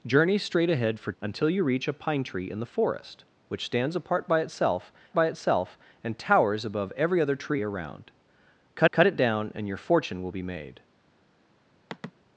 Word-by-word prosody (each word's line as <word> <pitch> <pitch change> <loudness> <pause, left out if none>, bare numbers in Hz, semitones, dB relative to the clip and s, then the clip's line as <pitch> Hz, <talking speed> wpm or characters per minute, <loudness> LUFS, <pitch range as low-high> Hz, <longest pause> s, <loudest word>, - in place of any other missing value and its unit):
Journey 160 - +4
straight 175 -3 +1
ahead 110 -8 0
for 105 - -6
until 105 +9 -1
you 190 +4 +2
reach 130 +1 0
a 150 - -2
pine 145 -2 -2
tree 95 -8 -7
in 105 - -7
the 115 - -5
forest, - - -3 0.2
which - - -5
stands 130 +7 -1
apart 180 +2 -2
by 160 -1 +4
itself - - -2 0.2
by 165 -1 +5
itself, - - -1 0.3
and 115 -1 -5
towers 115 - +3
above 100 -3 -4
every 165 +4 +2
other 140 -2 +1
tree 145 -1 -3
around. 100 -8 -7 0.6
Cut 165 +1 +6
cut 165 - +6
it 200 - +3
down 110 -5 +1
and 105 -1 -6
your 95 - -5
fortune 125 - 0
will 90 - -6
be 95 0 -7
made. 85 -8 -10
130 Hz, 180 wpm, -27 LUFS, 105-165 Hz, 0.6 s, Cut